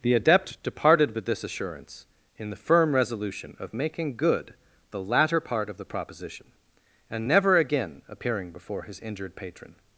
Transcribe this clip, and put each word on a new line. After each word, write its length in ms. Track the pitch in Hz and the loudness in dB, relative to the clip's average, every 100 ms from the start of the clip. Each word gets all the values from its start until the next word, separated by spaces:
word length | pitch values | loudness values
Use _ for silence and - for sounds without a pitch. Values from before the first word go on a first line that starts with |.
The 120 | 120 | 4
adept 480 | 120 151 190 - - | 4 6 6 4 -8
departed 500 | - - 147 165 139 | -8 2 6 6 4
with 120 | 110 | 0
this 180 | 101 110 | -2 -4
assurance, 640 | - - 95 76 - - - _ _ - | -4 -6 -8 -8 -14 -20 -20 _ _ -12
in 120 | 104 | -10
the 60 | |
firm 400 | 104 - 170 160 | -10 4 4 6
resolution 600 | 135 120 110 104 - - - | 2 2 -2 -4 -6 -14 -12
of 140 | 95 | -8
making 440 | 113 156 - 160 117 | -4 -6 -4 -6 0
good 380 | 160 101 - - _ _ _ | 2 2 -4 -20 _ _ _
the 120 | 101 | -8
latter 380 | 95 123 156 165 | 0 2 2 0
part 300 | - 117 104 | -2 -4 -4
of 80 | 95 | -8
the 80 | |
proposition, 640 | 98 101 85 78 87 - - _ _ _ _ _ _ | -8 -6 -8 -10 -12 -12 -18 _ _ _ _ _ _
and 200 | 113 113 | -6 2
never 300 | 175 190 180 | 4 4 2
again 460 | 135 143 92 71 - | 2 0 -2 -8 -16
appearing 440 | 107 123 107 90 | -8 -4 -4 -6
before 320 | 85 - 101 | -12 -8 -8
his 180 | - 98 | -8 -10
injured 340 | 113 98 95 | -10 -8 -10
patron. 440 | - 92 - - 82 _ | -10 -12 -12 -20 -20 _